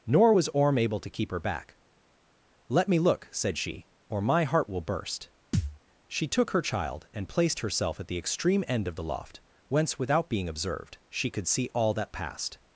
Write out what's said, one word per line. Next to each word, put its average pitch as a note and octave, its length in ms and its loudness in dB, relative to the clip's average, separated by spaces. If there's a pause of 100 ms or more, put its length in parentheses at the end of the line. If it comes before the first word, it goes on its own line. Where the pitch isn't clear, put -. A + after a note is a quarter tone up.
Nor G3+ 280 6
was F#3+ 180 4
Orm C#3+ 280 4
able G#2+ 220 2
to G2+ 100 -10
keep - 220 -4
her F2+ 80 -2
back. E2 380 -4 (880)
"Let D#3+ 200 2
me F3 120 4
look," D#3+ 320 2
said G2 260 -2
she, - 300 -8 (200)
"or G#2 140 -2
my D3+ 240 2
heart D3 240 0
will F#2 120 -4
burst." - 480 -6 (760)
She - 200 -4
took A#3+ 240 2
her F#3 100 2
child D#2+ 520 -4
and G2+ 160 -6
placed E3+ 300 0
herself F#2+ 400 -2
at F2+ 80 -8
the F2+ 100 -2
extreme F#3 500 0
end A2 200 0
of E2+ 80 -6
the E2+ 80 -6
loft, - 380 -6 (260)
whence, D#3 320 0
without C#3 300 0
being F#2+ 200 0
observed, D#2+ 500 -6 (100)
she - 200 -4
could G2 180 -4
see B2 260 -2
all A2+ 200 2
that G#2 200 -4
passed. - 460 -8 (160)